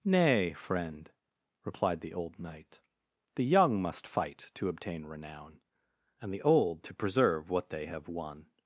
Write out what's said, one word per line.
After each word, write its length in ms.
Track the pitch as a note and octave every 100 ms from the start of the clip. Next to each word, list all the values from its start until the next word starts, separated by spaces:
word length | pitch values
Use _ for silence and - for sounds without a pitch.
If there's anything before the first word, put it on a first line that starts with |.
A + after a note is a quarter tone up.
Nay, 500 | G3+ F#3 E3 A#2 F2
friend, 580 | D#2 - F#2 E2+ D2+ D2+ _ _ _ _ _
replied 380 | - - F#2+ E2
the 120 | D#2+
old 260 | F2+ E2+ -
knight, 400 | E2+ D#2 - - _ _ _ _ _
the 100 | -
young 340 | B2+ F#3 E3+ G2+
must 280 | F2+ - -
fight 420 | - D2+ - -
to 120 | - F#2+
obtain 380 | D#2+ - E2
renown, 540 | D2+ D#2 D2+ D2+ D2+ D#2 _ _ _ _ _ _
and 140 | G#2
the 80 | F#2+
old 400 | C#3+ D#3 F#2 D#2+
to 100 | -
preserve 580 | - G2+ G#2+ A#2 D#2+ D#2+
what 180 | F2+ -
they 160 | D#2
have 220 | D2+ D#2+ D2
won. 400 | E2+ D#2 D2 D#2+ _